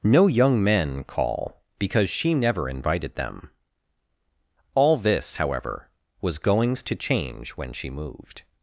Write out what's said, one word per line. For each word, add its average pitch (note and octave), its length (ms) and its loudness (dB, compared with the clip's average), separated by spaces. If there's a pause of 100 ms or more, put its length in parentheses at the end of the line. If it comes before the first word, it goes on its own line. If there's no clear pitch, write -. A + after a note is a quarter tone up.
No C#3+ 240 6
young B2 360 4
men D#2 400 0
call - 580 -6 (180)
because G2+ 320 0
she E3 240 0
never A2 340 0
invited C#2+ 460 -2
them. G#1 360 -8 (1200)
All C#3+ 220 4
this, G2+ 400 0
however, B1 560 -4 (320)
was E2+ 160 -2
goings A#2 460 2
to G#2+ 120 -2
change C2 560 -4
when C2 200 -8
she - 180 -8
moved. C#2 540 -10 (180)